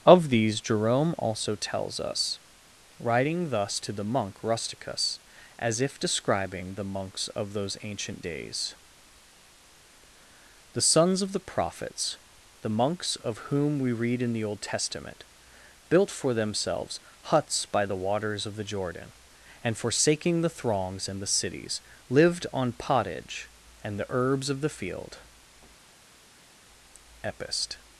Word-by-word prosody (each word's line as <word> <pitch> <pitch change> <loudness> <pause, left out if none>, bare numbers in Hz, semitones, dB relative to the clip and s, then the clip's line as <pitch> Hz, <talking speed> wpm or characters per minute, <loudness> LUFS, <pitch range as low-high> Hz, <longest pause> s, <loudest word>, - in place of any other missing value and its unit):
Of 165 -3 +11
these 110 -2 +4
Jerome 120 +9 +3
also 110 -1 -1
tells - - -3
us, - - 0 0.6
writing 145 +9 +2
thus 100 -3 0
to - - -5
the 105 0 -6
monk 105 -2 -2
Rusticus 115 +1 -1 0.4
as 115 -1 0
if 140 +1 -1
describing 95 - 0
the 105 +1 -6
monks 95 0 -4
of 100 -1 -5
those 100 -2 -3
ancient 105 -2 -7
days: - - -4 2.0
"The - - +1
sons 185 +5 +7
of 195 0 -3
the 195 - 0
prophets, 190 - -3 0.4
the - - -4
monks 125 +11 +1
of 120 - -6
whom 145 0 +2
we 130 -2 +1
read 120 +2 0
in 120 -2 0
the 110 -1 -2
Old 105 -1 -5
Testament, - - -4 0.6
built 190 +5 +6
for 130 -4 -1
themselves 105 -2 -1 0.2
huts - - +3
by 100 0 +1
the 100 - -3
waters 105 +3 -2
of 105 -2 -8
the 110 0 -6
Jordan, 100 -2 -7 0.5
and 115 -3 -1
forsaking 155 +8 +4
the 165 -1 0
throngs 95 - -2
and 95 +1 -7
the 100 - +1
cities, - - 0 0.3
lived 170 +7 +6
on 130 -2 0
pottage - - -2 0.3
and 105 -1 -6
the - - -2
herbs 135 +2 +2
of 135 -1 -3
the 155 -1 -1
field" - - -9 2.0
(Epist. - - -3
115 Hz, 135 wpm, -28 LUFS, 105-145 Hz, 2.0 s, Of